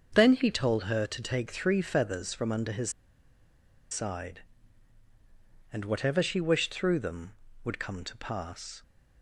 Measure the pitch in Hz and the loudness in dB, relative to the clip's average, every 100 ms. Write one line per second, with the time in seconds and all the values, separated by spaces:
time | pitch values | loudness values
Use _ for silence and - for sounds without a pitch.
0 | _ 208 233 254 226 - 127 110 98 113 | _ 6 8 8 2 2 2 2 0 0
1 | 107 - 117 127 113 - 185 196 170 156 | -2 -6 -4 -2 -2 -2 0 0 2 0
2 | 107 92 90 - 113 110 113 107 117 - | 2 -2 -6 -4 -2 0 -2 -4 -6 -8
3 | _ - - - - _ _ - - - | _ -20 -20 -20 -20 _ _ -20 -12 -6
4 | 107 87 87 85 - - - - - - | -4 -6 -8 -14 -20 -20 -20 -20 -20 -20
5 | - - - - - - - 107 101 107 | -20 -20 -20 -20 -20 -20 -10 -8 -4 0
6 | 135 160 170 190 160 160 - - 185 170 | 2 2 0 0 2 2 2 0 0 2
7 | 95 85 87 - - - 123 - - 95 | 0 -6 -12 -16 -20 -8 -6 -6 -8 -8
8 | 85 - - 107 85 87 - - - - | -10 -12 -6 -6 -6 -10 -14 -16 -20 -20
9 | _ - | _ -20